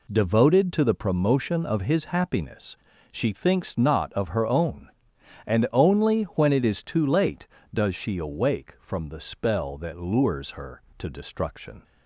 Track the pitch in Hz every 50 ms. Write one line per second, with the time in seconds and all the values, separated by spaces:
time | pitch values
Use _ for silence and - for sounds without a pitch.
0 | _ - 104 107 104 87 104 113 123 151 160 190 196 180 - - 143 120 98 _
1 | - 104 92 90 90 104 127 139 - - 175 165 165 - 107 104 95 117 156 160
2 | - - - 175 180 - - 101 76 64 - - - - - _ _ _ _ _
3 | _ _ - - - 113 101 - - 175 190 185 180 - - - 120 147 143 98
4 | 78 - - - 98 82 87 113 113 113 123 147 170 143 78 - - - _ _
5 | _ _ _ _ _ - - - - - 113 117 110 - - 127 147 180 202 208
6 | 214 220 220 226 214 175 - - 151 147 139 135 120 113 101 - - - - 165
7 | 156 135 147 190 196 110 71 - - _ - - _ _ - 107 104 101 90 -
8 | - 113 101 90 80 76 71 78 110 143 131 78 - - - _ _ - 104 90
9 | 80 71 78 76 - - - _ - 113 107 92 76 69 71 71 80 82 78 85
10 | 85 90 101 127 139 110 78 69 69 - - - 69 65 64 - _ _ - -
11 | - 80 65 73 - - - - 90 - - - - - 107 - - _ _ _
12 | _